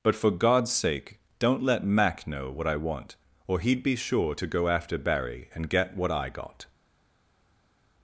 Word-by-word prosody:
But 110 - +4
for 110 0 +3
God's 120 +6 +4
sake 80 - -1 0.2
don't 125 +2 +2
let 125 -4 +2
Mac 100 -3 +2
know 70 -3 -6
what 80 +5 -6
I 80 -1 +1
want, 75 -1 -6 0.3
or 95 -1 0
he'd 125 +6 +1
be 135 -2 +2
sure 120 - 0
to - - -5
go 85 0 0
after 85 0 0
Barry - - -3
and 80 -1 -6
get 95 +1 +1
what 90 -2 -1
I - - -2
got.'" - - -13
95 Hz, 180 wpm, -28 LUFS, 80-115 Hz, 0.3 s, But